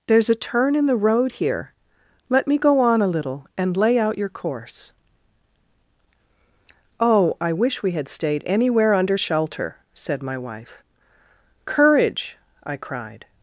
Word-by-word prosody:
"There's 225 0 +5
a 230 - +5
turn 245 +5 0
in 295 -1 +2
the 260 - +2
road 230 +3 +2
here. - - -4 0.6
Let 265 +2 +2
me 290 +1 +3
go 290 -2 +4
on 235 -3 +4
a 200 - +2
little 145 -5 -5
and 185 -1 -1
lay 225 +5 +3
out 215 -2 -1
your 200 -1 -3
course." - - -9 2.1
"Oh, 220 -7 +3
I 170 -1 -1
wish 245 +9 -1
we 190 - 0
had 150 -5 -5
stayed 150 0 -3
anywhere 220 +2 +3
under 195 0 +2
shelter," 155 -5 -3 0.2
said 140 -3 -6
my 130 0 -6
wife. 120 -3 -13 0.8
"Courage," 295 0 +3 0.3
I - - -7
cried. - - -11
215 Hz, 145 wpm, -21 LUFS, 165-240 Hz, 2.1 s, There's